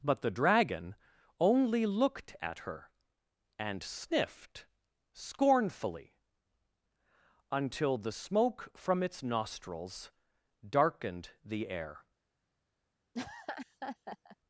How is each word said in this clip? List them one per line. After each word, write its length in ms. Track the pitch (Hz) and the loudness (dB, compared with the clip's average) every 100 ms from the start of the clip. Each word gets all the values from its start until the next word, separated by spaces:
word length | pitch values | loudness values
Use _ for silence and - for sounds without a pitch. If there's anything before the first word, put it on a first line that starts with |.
But 180 | 139 135 | 2 2
the 100 | 120 | 0
dragon 640 | 98 156 220 185 85 87 - _ _ _ _ | 2 6 6 4 -2 -6 -12 _ _ _ _
only 460 | 180 254 254 233 | 4 6 4 2
looked 500 | 220 202 269 - - - | 2 2 0 0 -16 -6
at 180 | 85 82 | -6 -6
her 320 | - 78 - _ _ _ _ _ _ - | -8 -10 -14 _ _ _ _ _ _ -8
and 240 | 107 98 | -6 -4
sniffed 840 | - - - 320 - - - - - _ _ _ _ | -8 -12 0 0 0 -6 -20 -20 -20 _ _ _ _
scornfully 1040 | - - - 277 262 202 - 101 80 - _ _ _ _ _ _ _ _ _ _ _ _ _ _ | -16 -16 2 4 6 2 -2 -6 -6 -16 _ _ _ _ _ _ _ _ _ _ _ _ _ _
until 460 | 139 135 - 147 127 | -2 -2 0 0 0
the 140 | 107 | -2
smoke 600 | - - 208 247 - - | -8 0 2 2 0 -16
from 260 | - - 185 | -8 -2 0
its 220 | 180 - | 0 -4
nostrils 880 | 127 117 107 - - 85 90 - - _ _ _ _ _ 104 | 0 0 -2 -8 -10 -10 -10 -12 -18 _ _ _ _ _ -2
darkened 600 | 139 160 - 107 90 - _ | 2 2 0 -6 -6 -12 _
the 260 | 104 107 101 | -6 -4 -4
air. 360 | 90 78 76 _ _ _ _ _ _ _ _ _ _ _ 233 784 880 - 285 - _ 262 240 - 208 - 214 | -4 -6 -10 _ _ _ _ _ _ _ _ _ _ _ -10 -10 -12 -10 -10 -12 _ -10 -10 -14 -14 -18 -20